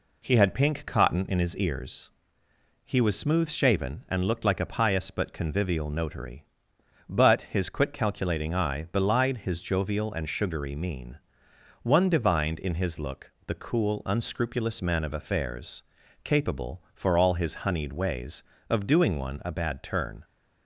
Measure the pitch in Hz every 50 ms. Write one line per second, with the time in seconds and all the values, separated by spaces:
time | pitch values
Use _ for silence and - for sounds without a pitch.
0 | _ _ _ _ - - 131 113 104 98 - - 139 151 151 - - - - 110
1 | 95 - 64 90 98 - 95 90 87 85 - - 101 82 69 64 64 - - -
2 | - - _ _ _ _ _ _ _ _ _ _ _ _ _ _ _ - - 127
3 | 117 107 98 - - 143 156 170 170 165 - - 147 131 104 76 76 65 73 -
4 | - - 95 92 90 98 117 - - 107 95 - 90 - - - 113 107 98 92
5 | - - - - 92 - - - 85 80 73 101 101 90 87 78 76 76 73 80
6 | 82 76 - - 62 62 60 71 _ _ _ _ _ _ _ _ _ _ _ _
7 | _ - - 101 127 117 110 - - - - 104 92 - - - 139 139 - -
8 | 117 107 101 - 95 90 85 76 76 78 87 92 87 73 67 71 80 82 - 98
9 | 95 101 110 123 131 135 131 110 - 98 85 80 - - 95 92 98 98 104 104
10 | 107 110 - 82 80 76 - - 107 92 82 76 71 69 71 73 85 92 76 64
11 | 62 60 65 - _ _ _ _ _ _ _ _ - - - _ - 120 135 170
12 | 190 190 170 139 110 104 87 78 76 78 82 - - 95 87 85 92 87 - -
13 | 73 67 67 _ - - _ _ _ - 85 - - - - 117 107 104 107 104
14 | - - 101 117 117 - - - 120 117 - 120 110 110 - - 92 87 85 82
15 | 80 73 71 73 - - 101 85 69 60 58 62 - - - - _ _ _ _
16 | _ _ _ _ _ - 147 151 147 - 73 64 62 62 69 - _ _ _ -
17 | - 95 87 85 92 92 87 85 87 78 - - - 101 90 80 73 69 71 78
18 | 95 92 69 62 60 65 - - _ _ _ _ _ _ 117 107 101 101 143 175
19 | 175 113 82 71 65 67 69 71 - 90 80 87 85 78 69 67 - - - 90
20 | 69 57 53 53 - _ _ _ _ _ _ _ _